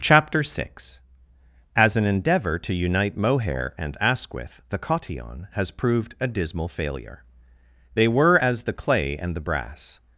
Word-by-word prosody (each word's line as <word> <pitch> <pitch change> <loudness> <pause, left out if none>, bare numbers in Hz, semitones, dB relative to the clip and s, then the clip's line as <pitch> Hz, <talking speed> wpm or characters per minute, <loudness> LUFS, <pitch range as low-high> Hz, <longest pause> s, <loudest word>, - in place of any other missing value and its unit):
CHAPTER 155 0 +6
six 65 - -5 0.8
As 110 -2 +7
an 110 -2 +2
endeavor 95 -4 +1
to 85 - -5
unite 90 +3 0
Mohair 105 - -1
and 75 -2 -7
Asquith 110 - -1
the - - -4
cotillon 85 - -5
has 95 -4 -2
proved 120 +6 -1
a 130 - 0
dismal 85 -7 -4
failure. 70 -10 -8 0.7
They 110 0 +5
were 150 +10 +6
as 125 -6 +2
the - - -3
clay 70 +2 0
and 85 +2 -6
the 90 - -6
brass. 75 -5 -5
100 Hz, 145 wpm, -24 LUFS, 80-120 Hz, 0.8 s, As